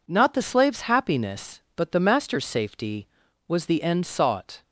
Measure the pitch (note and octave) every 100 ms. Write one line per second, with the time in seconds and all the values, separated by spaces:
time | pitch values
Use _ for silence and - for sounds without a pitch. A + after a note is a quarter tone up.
0 | - F3+ C#4 - - B3 C#4 B3 - B3
1 | - C#3 G#2 G2 - - _ - E3 F3+
2 | F#3 C4+ - C#3+ - A#2+ G#2+ - A2 G#2
3 | G2 _ _ _ - E3+ - E3 E3 F3
4 | F3 - C#3+ G2 - - _